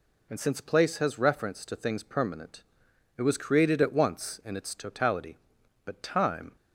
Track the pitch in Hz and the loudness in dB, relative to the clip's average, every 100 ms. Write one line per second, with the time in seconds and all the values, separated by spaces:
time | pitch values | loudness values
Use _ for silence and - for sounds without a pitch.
0 | _ _ _ 110 147 131 - 156 160 - | _ _ _ -4 -4 -4 0 2 2 2
1 | 147 110 135 147 107 90 - 107 120 107 | -2 2 0 2 -6 -8 -10 -6 -4 -4
2 | - - 113 80 80 - _ _ _ _ | -4 -4 -4 -6 -14 -18 _ _ _ _
3 | _ - 127 135 - 143 160 151 147 143 | _ 0 0 0 2 4 6 4 2 4
4 | 131 82 - - 110 98 - - 104 - | 2 0 -12 -10 -8 -8 -8 -10 -12 0
5 | 127 90 82 - _ _ _ _ - - | 0 0 -6 -18 _ _ _ _ -14 -12
6 | - 185 160 82 82 _ _ | -4 0 0 -2 -12 _ _